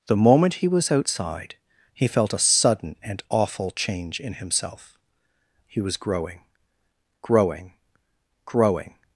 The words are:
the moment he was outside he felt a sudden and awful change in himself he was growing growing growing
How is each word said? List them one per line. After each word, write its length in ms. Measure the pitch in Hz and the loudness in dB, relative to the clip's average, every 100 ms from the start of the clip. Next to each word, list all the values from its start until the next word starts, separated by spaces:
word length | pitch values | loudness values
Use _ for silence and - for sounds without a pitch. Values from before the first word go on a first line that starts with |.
| - | 0
the 80 | |
moment 400 | 104 113 139 175 | 4 6 8 4
he 120 | - 180 | 0 0
was 240 | 180 - | 0 2
outside 640 | 139 - - 85 80 - - _ _ _ | 0 0 -6 -8 -8 -14 -20 _ _ _
he 140 | - 127 | -4 0
felt 260 | 123 107 | 2 0
a 60 | - | 0
sudden 560 | - - 127 110 80 - | 2 4 4 2 -4 -12
and 200 | - 101 - | -12 -12 -2
awful 420 | 110 104 - 95 | 0 0 -2 -8
change 480 | - - 92 85 - | -6 -6 -6 -8 -10
in 140 | 131 | -10
himself 640 | 95 92 - 87 - - _ _ _ _ _ _ _ _ | -12 -4 -4 -4 -14 -20 _ _ _ _ _ _ _ _
he 120 | - | -6
was 180 | 98 87 | -6 -6
growing 440 | 107 90 82 87 _ _ _ _ _ _ _ _ | -6 -6 -6 -12 _ _ _ _ _ _ _ _
growing 520 | - 113 95 78 92 _ _ _ _ _ _ _ | 2 4 4 -2 -14 _ _ _ _ _ _ _
growing 500 | - 117 107 85 - _ _ | -4 2 2 0 -8 _ _